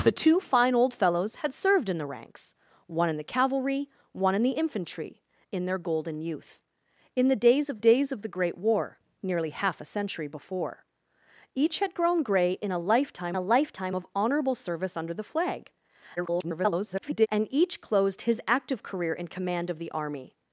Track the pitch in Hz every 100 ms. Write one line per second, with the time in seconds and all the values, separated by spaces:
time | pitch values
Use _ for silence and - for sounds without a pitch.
0 | 233 208 320 339 - 247 254 247 254 -
1 | 180 170 202 - 294 - 381 392 196 170
2 | 143 123 117 - - - _ _ - 165
3 | 170 151 - 254 254 269 262 269 285 _
4 | _ 185 190 196 247 269 320 202 170 -
5 | 156 - _ _ _ 185 180 185 170 160
6 | 160 156 165 156 - - _ _ _ _
7 | _ - 262 247 240 277 285 220 226 247
8 | 277 214 202 180 180 - 202 214 127 -
9 | _ _ 185 175 160 - 196 - - 208
10 | 202 - 147 156 - 185 147 - _ _
11 | _ _ _ - _ 262 320 - 392 349
12 | 339 349 226 190 180 185 202 175 170 240
13 | 277 - 175 185 185 247 302 - 185 185
14 | 180 196 220 294 262 254 - 165 180 170
15 | 165 170 - 311 349 127 - _ _ _
16 | - - 170 175 165 160 185 175 214 190
17 | - - 220 214 214 269 359 - - 202
18 | 196 190 - 220 - 254 - 262 - 185
19 | 170 160 175 - 180 175 175 160 165 156
20 | 151 143 131 _ _